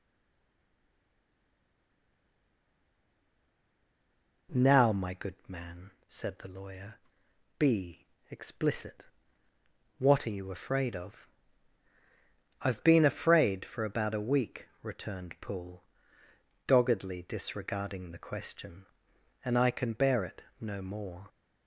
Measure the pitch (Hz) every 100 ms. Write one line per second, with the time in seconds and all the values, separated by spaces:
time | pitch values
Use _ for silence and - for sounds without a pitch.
0 | _ _ _ _ _ _ _ _ _ _
1 | _ _ _ _ _ _ _ _ _ _
2 | _ _ _ _ _ _ _ _ _ _
3 | _ 311 _ _ _ _ _ _ _ _
4 | _ _ _ _ - 123 131 139 120 101
5 | 92 92 98 - - 90 87 87 98 _
6 | _ - 104 95 98 95 98 95 101 -
7 | _ _ _ _ _ _ 147 107 87 80
8 | _ _ _ - - - 151 - - -
9 | - _ _ _ _ _ _ _ _ _
10 | 131 139 117 98 95 92 - 135 131 95
11 | 90 - - _ _ _ _ _ _ _
12 | _ _ _ _ _ _ 139 117 165 165
13 | 151 - - 165 117 95 - - 110 110
14 | 107 107 107 139 107 - - _ 113 -
15 | - 95 90 - - 98 87 90 _ _
16 | _ _ - _ _ _ - 127 123 110
17 | 95 90 87 104 - 104 90 101 101 95
18 | 90 85 - 104 - - 95 87 - _
19 | _ _ _ _ 123 120 123 - 117 110
20 | 135 123 90 - - _ 110 101 95 104
21 | 101 87 101 _ _ _